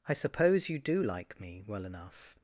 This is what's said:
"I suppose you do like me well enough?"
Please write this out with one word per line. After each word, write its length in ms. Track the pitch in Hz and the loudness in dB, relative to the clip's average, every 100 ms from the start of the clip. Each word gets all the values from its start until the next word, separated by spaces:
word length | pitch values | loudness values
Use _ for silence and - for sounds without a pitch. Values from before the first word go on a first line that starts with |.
| - | -2
"I 60 | |
suppose 560 | 147 - - 175 190 - | 0 0 4 6 6 2
you 100 | 156 | -2
do 240 | 139 180 | 0 2
like 380 | 131 90 87 - | 0 -2 -8 -14
me 220 | 90 90 101 | -14 -12 -8
well 200 | 101 92 | -6 -6
enough?" 520 | 90 87 - - - | -10 -12 -16 -20 -20